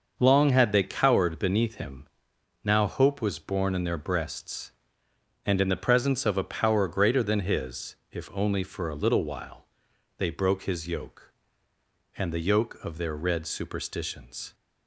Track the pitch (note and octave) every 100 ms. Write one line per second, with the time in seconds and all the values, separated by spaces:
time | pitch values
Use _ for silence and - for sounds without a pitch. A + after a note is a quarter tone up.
0 | _ _ B2+ C#3 D3 C3 A#2 G2+ F#2 -
1 | C#3 A#2 F2 D#2+ F#2+ G2+ A#2 - C#2 C2+
2 | C#2 _ _ _ _ _ G#2 G#2+ G2+ -
3 | C#3 C#3 G#2+ E2+ - G2 F#2+ F#2 F2 E2+
4 | D2+ F2 D#2 - - - - _ _ _
5 | _ _ _ _ - F#2+ F#2+ F#2 - B2
6 | C3 C3 A2 F#2+ F#2+ - A2 G#2+ F#2+ E2+
7 | G#2 B2+ G#2 G#2+ F#2 E2+ C2 B1 - -
8 | _ F#2 - G2 G#2 G2+ F#2 - E2 D2+
9 | G#2+ A#2 D#2 C2 C2 - _ _ _ _
10 | _ _ F2+ D2+ F#2+ F#2+ - F2 D#2+ D#2+
11 | B1+ - - _ _ _ _ _ _ _
12 | _ - F2+ E2 E2+ G#2 A2+ - F2+ D#2+
13 | E2 D2+ F2 E2+ D#2+ - E2+ D#2+ - F2
14 | D#2 - B1+ - - _ _ _